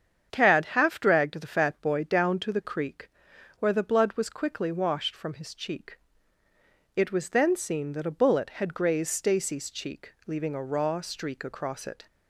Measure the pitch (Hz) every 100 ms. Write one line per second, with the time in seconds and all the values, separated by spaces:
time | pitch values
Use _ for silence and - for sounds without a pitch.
0 | _ _ _ - 226 156 156 247 311 -
1 | 214 165 147 165 160 - 151 - 151 147
2 | 160 180 175 185 214 202 - - 143 -
3 | - _ _ - - _ 208 208 196 226
4 | 220 - 220 - 302 - 170 165 185 147
5 | - - 156 139 160 - - 156 - -
6 | _ _ _ _ _ _ _ _ _ -
7 | 190 185 - 233 311 359 - 160 143 147
8 | 160 156 269 156 - - 190 - 175 160
9 | 160 - 202 190 - 143 - - - -
10 | - _ - 156 151 139 131 147 151 170
11 | - - 156 131 131 - 139 135 - -
12 | - _